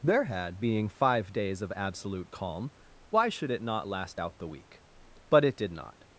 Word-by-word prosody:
There 205 - +5
had 90 - -5
being 110 -2 +1
five 115 -5 +3
days 95 -1 -2
of - - -5
absolute 95 -2 -5
calm; 95 - -7 0.4
why 225 +2 +5
should 155 - -3
it 120 - -1
not 110 -3 -3
last 95 -3 -5
out 85 +2 -5
the 85 - -8
week? 75 -4 -15 0.5
But 150 -1 +9
it 135 - +3
did 105 -3 -3
not. 80 -4 -14
100 Hz, 195 wpm, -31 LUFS, 90-125 Hz, 0.5 s, But